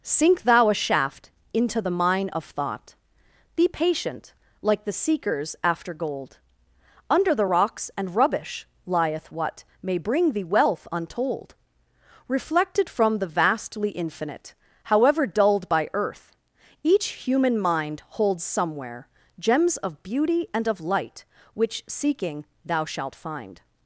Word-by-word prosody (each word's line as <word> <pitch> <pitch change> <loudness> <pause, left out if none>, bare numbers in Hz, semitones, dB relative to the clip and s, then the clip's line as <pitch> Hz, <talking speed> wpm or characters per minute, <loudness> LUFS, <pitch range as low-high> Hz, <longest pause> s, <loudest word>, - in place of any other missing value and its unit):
Sink 350 +3 +4
thou 240 -1 +7
a 210 - +5
shaft 145 -8 0 0.2
into 230 0 +1
the 190 -4 -2
mine 180 +2 +1
of 165 -3 -5
thought; 145 -2 -7 0.6
Be 340 +1 +5
patient, 345 -1 -2 0.3
like 210 -1 +2
the 205 - -3
seekers 205 - -1
after 175 +1 0
gold; 145 -5 -7 0.7
Under 365 -4 +4
the 210 - +2
rocks 190 +3 +1
and 190 -2 -5
rubbish 260 +7 +1 0.2
lieth 165 -3 0
what 160 -1 -5 0.2
May 185 -1 -2
bring 285 - +1
thee 205 -4 -3
wealth 185 -1 +2
untold. 205 +10 -4 0.7
Reflected 350 +8 +1
from 220 -2 +2
the 190 -4 -4
vastly 210 +5 +2
Infinite, 160 -5 -8 0.3
However 265 +8 +5
dulled 200 0 +3
by 160 -3 +1
earth, 205 +1 -5 0.5
each 395 +7 +2
human 255 -2 +2
mind 160 -6 -1
Holds 195 -5 -1
somewhere 135 -6 -4 0.3
gems 275 - +3
of 170 -6 -7
beauty 310 - 0
and 225 +1 -1
of 220 -3 0
light 180 +4 -3 0.3
Which, 225 +1 -1
seeking, 185 - -3 0.2
thou 160 -2 0
shalt 135 -3 -6
find. 145 - -11
200 Hz, 135 wpm, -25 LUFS, 165-250 Hz, 0.7 s, thou